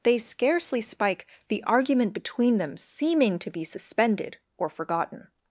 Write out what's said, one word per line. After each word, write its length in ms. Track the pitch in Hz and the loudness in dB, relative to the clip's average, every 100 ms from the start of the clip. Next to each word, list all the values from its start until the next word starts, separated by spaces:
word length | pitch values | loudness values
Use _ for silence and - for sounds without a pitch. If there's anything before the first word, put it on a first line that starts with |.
They 140 | 240 240 | 4 2
scarcely 640 | - - 254 339 - 247 | 0 0 0 2 0 -2
spike, 460 | 220 - 202 185 - - _ | -6 -2 -2 -2 -10 -20 _
the 160 | 208 | -4
argument 500 | - 233 262 254 214 | 2 2 4 2 2
between 440 | - - - 240 220 | -2 -8 0 2 2
them 200 | 156 - | 0 -6
seeming 640 | - - 302 330 233 175 | -10 -2 0 4 2 2
to 120 | - | -6
be 120 | 170 | -6
suspended 760 | 160 - - - 233 202 - - _ _ | -6 -6 -4 0 2 2 -4 -12 _ _
or 120 | 156 | -6
forgotten. 580 | - 160 170 - - - _ _ | -4 -4 -2 -2 -8 -18 _ _